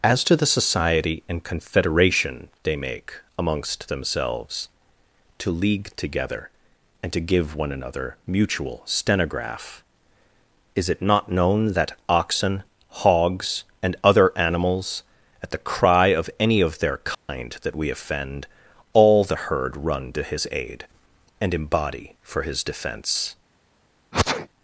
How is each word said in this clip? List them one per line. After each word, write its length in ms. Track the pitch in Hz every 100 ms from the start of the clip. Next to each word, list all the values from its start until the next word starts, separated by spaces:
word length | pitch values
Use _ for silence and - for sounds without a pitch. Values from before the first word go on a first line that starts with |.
As 200 | 107 127
to 120 | -
the 120 | 165 147
society 720 | - - - 85 82 82 82 -
and 140 | 85
confederation 1040 | - 82 - 101 87 80 92 - 76 62 - _
they 120 | -
make 360 | 73 65 60 - - _ -
amongst 500 | 85 78 - - -
themselves, 800 | 69 65 - 62 58 - - - _ _ _ _ _ _ _
to 140 | 101
league 440 | 85 104 101 101
together 540 | - 76 69 65 58 - _ _ _ _ _
and 100 | 87
to 60 | 87
give 360 | 85 90 76
one 160 | 76 73
another 460 | 69 64 67 64 -
mutual 560 | - 92 104 - 67 60 -
stenograph, 960 | - - 98 80 - 57 58 - - _ _ _ _ _ _ _ _ _
is 160 | - 87
it 140 | -
not 280 | 98 104 -
known 420 | 92 90 104 110
that 200 | 87 78 - -
oxen, 540 | 85 - - 98 98 - _ _
hogs, 760 | - 104 85 87 92 - - - _
and 120 | 92 87
other 280 | 98 101 92
animals, 680 | - 85 87 90 92 95 - _ _ _ _
at 80 | -
the 80 | -
cry 480 | - - 90 90 95
of 240 | 82 82 -
any 220 | 110 110
of 180 | 82 -
their 180 | 78 67
kind 540 | - - - 67 60 -
that 140 | -
we 160 | 76 76
offend, 560 | - - 71 69 69 - _ _ _ _
all 300 | 110 107 107
the 280 | 98 - -
herd 260 | 73 65 71
run 340 | 78 73 64
to 100 | 76
his 240 | - 76 -
aid 340 | 71 60 - - _ _ _ _ _
and 140 | 98
embody 600 | 87 76 82 73 65 - _
for 180 | - -
his 220 | 73 67
defence? 720 | - - 67 55 - - - - _ _ _ _ _ _ _ - - - - _